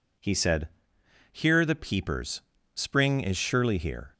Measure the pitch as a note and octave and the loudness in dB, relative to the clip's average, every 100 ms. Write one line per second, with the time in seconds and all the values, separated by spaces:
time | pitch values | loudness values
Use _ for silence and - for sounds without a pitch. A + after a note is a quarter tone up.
0 | _ _ - F#2+ F2+ D#2+ D2+ _ _ _ | _ _ -2 0 2 0 -2 _ _ _
1 | _ _ _ - D#3 E3 D#3 D#3 - G2 | _ _ _ -2 2 4 2 -2 -2 -2
2 | F2 C2 - - _ _ _ - - C3+ | -2 -6 -6 -10 _ _ _ -10 -2 2
3 | C#3 C#3 A2+ F#2 - B2+ B2 F#2+ D#2 A#1 | 2 2 -2 -2 0 0 2 0 -2 -6
4 | - | -12